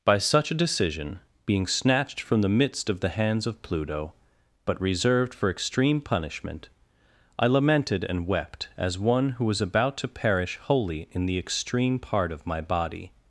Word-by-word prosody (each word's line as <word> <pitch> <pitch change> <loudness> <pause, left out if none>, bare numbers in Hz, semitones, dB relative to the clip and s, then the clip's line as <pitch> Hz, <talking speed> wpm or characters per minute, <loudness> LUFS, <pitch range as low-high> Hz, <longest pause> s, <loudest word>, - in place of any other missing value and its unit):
By 105 - +6
such 150 +10 +4
a 160 - -2
decision, 80 - 0 0.3
being 95 -3 +1
snatched 130 +5 +2
from 115 -2 +2
the 100 - +2
midst 125 +3 +2
of 95 -4 -2
the 95 - +1
hands 110 +2 0
of 115 -2 -5
Pluto, 75 -1 -5 0.5
but - - -2
reserved 125 +7 +2
for 100 -6 -1
extreme 140 - +1
punishment, 80 - -5 0.7
I - - +3
lamented 140 -4 +3
and 90 -1 -3
wept 100 +1 -3
as 90 0 -2
one 125 +5 +2
who 120 - -1
was 105 -2 0
about 130 +7 +1
to 135 - -3
perish 95 -7 -1
wholly 90 - -1
in 90 0 -2
the 90 0 -1
extreme 125 +7 0
part 100 -7 -1
of 80 +1 -11
my 80 -2 -3
body. 85 0 -4
105 Hz, 170 wpm, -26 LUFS, 90-130 Hz, 0.7 s, By